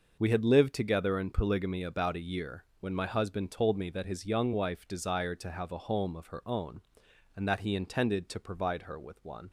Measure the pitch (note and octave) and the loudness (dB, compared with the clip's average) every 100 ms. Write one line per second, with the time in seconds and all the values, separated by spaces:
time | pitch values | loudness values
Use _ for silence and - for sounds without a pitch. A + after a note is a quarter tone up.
0 | _ _ A2 A2+ A2+ C3+ C3+ - G#2+ G2+ | _ _ 2 4 8 8 8 0 2 2
1 | F#2+ F#2+ F#2+ - G2+ G2 F#2+ F#2 F2+ F2 | 4 0 0 2 2 2 0 -4 -4 -2
2 | F2+ F2 F2 F2+ D2+ C#2 _ _ F#2+ F#2 | 0 -2 -4 -4 -4 -10 _ _ -4 -2
3 | F#2+ A2 G#2 G#2 F#2+ - A2+ G2+ F2+ F2 | 0 0 0 -2 -6 2 2 2 -2 -4
4 | F#2 F2+ G2 A2 A#2+ A2 F#2 F2 - F#2 | -4 -6 -2 0 2 0 0 -4 -8 -6
5 | F#2 F2+ F2+ F2 F#2 E2+ F2 F2 - G#2+ | -2 0 -2 -4 -8 -8 -6 -8 0 0
6 | F#2+ E2 - - - A#2+ D#2 - _ _ | 0 -4 -10 -12 -4 -4 -4 -10 _ _
7 | _ - _ - G2 G2 G2+ G2 F#2 - | _ -20 _ -4 0 2 2 -2 0 0
8 | B2 G2 F2 - - F2 F#2 F2 - D#2 | 2 0 -2 -10 -8 -2 -2 -2 -6 -12
9 | D2+ - E2 A#1+ - | -12 -16 -14 -14 -14